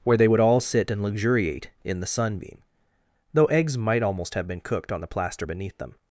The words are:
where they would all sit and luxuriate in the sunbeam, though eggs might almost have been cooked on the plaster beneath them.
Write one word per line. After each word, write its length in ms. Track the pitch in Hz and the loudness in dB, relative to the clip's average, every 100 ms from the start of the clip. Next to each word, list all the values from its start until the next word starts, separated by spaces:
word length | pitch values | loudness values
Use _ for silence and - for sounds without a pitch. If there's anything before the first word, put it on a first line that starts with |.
where 140 | - 117 | 2 4
they 100 | 113 | 6
would 120 | 113 | 6
all 200 | 113 123 | 6 4
sit 320 | - 120 98 | 2 -2 0
and 100 | 101 | -2
luxuriate 680 | 101 104 113 123 85 64 - _ | -4 -2 0 0 0 -6 -12 _
in 160 | - 92 | -6 -6
the 80 | 90 | -4
sunbeam, 520 | - 113 101 - - _ _ _ _ _ _ _ | -2 -4 -4 -12 -20 _ _ _ _ _ _ _
though 120 | 151 | 2
eggs 320 | 156 156 160 127 | 4 2 0 -2
might 260 | 110 117 | 0 0
almost 320 | 107 95 87 | 0 -2 -6
have 120 | 98 87 | -6 -6
been 140 | 90 | -8
cooked 300 | - 104 - | -6 -6 -4
on 100 | 90 | -8
the 80 | 82 | -6
plaster 380 | 101 90 - | -4 -4 -6
beneath 340 | 80 85 98 - | -8 -6 -8 -10
them. 180 | 64 - _ | -14 -14 _